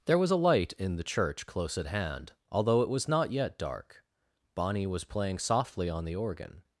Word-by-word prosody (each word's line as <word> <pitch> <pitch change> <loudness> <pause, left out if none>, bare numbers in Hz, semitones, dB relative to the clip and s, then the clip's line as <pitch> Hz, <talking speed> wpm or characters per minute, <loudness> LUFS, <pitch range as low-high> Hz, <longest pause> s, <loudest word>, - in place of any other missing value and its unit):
There 165 +3 +6
was 185 +1 +3
a - - +7
light 170 - +5
in 95 -2 -3
the 85 - -5
church 75 - -1
close - - -4
at - - -2
hand, 90 -9 -4 0.2
although 115 +3 +4
it - - +1
was 135 +3 0
not 155 -1 +3
yet 135 +1 -2
dark. - - -8 0.5
Bonnie 95 +3 -1
was 90 -2 -3
playing 95 0 -3
softly 90 -1 0
on 80 0 -5
the 80 +1 -5
organ. 110 -1 -6
100 Hz, 205 wpm, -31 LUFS, 90-135 Hz, 0.5 s, a